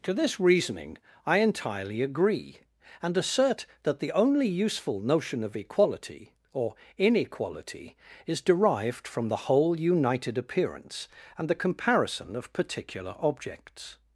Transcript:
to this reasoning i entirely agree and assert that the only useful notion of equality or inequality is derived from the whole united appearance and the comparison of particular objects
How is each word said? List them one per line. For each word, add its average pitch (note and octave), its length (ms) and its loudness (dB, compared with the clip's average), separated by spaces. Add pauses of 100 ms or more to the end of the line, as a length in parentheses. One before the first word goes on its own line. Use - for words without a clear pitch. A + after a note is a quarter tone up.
to F#3 120 -2
this C#4+ 240 -2
reasoning A#2 580 2 (300)
i E3 100 4
entirely A2 640 0
agree C#3 600 -2 (420)
and E3+ 120 -2
assert - 520 0 (160)
that C#3+ 160 0
the D3+ 140 -4
only C4+ 340 4
useful F3 520 -2
notion B2 440 0
of G#2 120 -6
equality G2+ 800 -2 (200)
or A#2+ 200 -4 (240)
inequality A#2 1000 0 (300)
is D#3+ 160 -4
derived E3+ 680 2
from A#2 220 -2
the G#2+ 160 -2
whole D#3+ 340 4
united C3 600 2
appearance - 680 -4 (300)
and E3 100 -4
the - 140 0
comparison F#3 760 0
of B2 160 -10
particular - 680 -6
objects - 800 -6 (160)